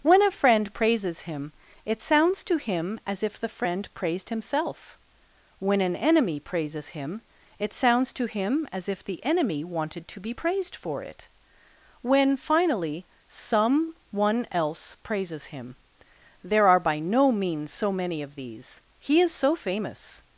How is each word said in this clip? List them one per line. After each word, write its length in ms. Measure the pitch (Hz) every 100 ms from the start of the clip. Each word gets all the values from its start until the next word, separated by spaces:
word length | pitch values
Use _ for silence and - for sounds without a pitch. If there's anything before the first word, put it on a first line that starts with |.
When 200 | 294 381
a 80 | 415
friend 420 | - 269 220 208
praises 480 | - 226 226 196 165
him 300 | - 147 147 _ - -
it 160 | - 220
sounds 420 | - 294 330 381
to 120 | - 320
him 420 | - 175 175 226
as 160 | - 196
if 160 | 214 -
the 100 | 220
friend 380 | - 180 180 202
praised 360 | - 170 180 -
himself; 680 | 226 - 285 339 - - - _ _ _ _ _ _
when 200 | 190 202
an 160 | 185
enemy 440 | 175 269 330 214 147
praises 500 | - 175 151 156 - 156
him, 240 | 139 214 _ _ _ _
it 120 | 208
sounds 400 | - 247 240 254
to 120 | -
him 420 | 233 214 190 285 311
as 180 | 185 180
if 140 | 196
the 200 | - 180
enemy 400 | 269 339 254 147
wanted 440 | 170 170 156 175 165
to 120 | -
be 140 | 208
praised 420 | 240 330 392 359
for 300 | - 175 135
it; 240 | - - - _ _ _ _ _ _ _
when, 360 | 240 277 269 269
finally, 680 | - 311 349 220 165 156 - _ _
some 680 | - - 214 226 285 320 - _
one 360 | 196 208 233 233
else 420 | 175 156 165 - -
praises 440 | - 208 180 156 -
him, 280 | 139 123 127 _ _ _ _ - _
there 240 | 180 214 202
are 100 | 180
by 220 | 170 151
no 320 | 165 240 277
means 400 | 214 185 156 151
so 180 | - 208
many 320 | 190 180 160
of 140 | 143 147
these, 440 | 127 113 - - _ _
he 220 | - 311
is 140 | 359
so 200 | - 269
famous! 720 | 330 202 196 165 - - - _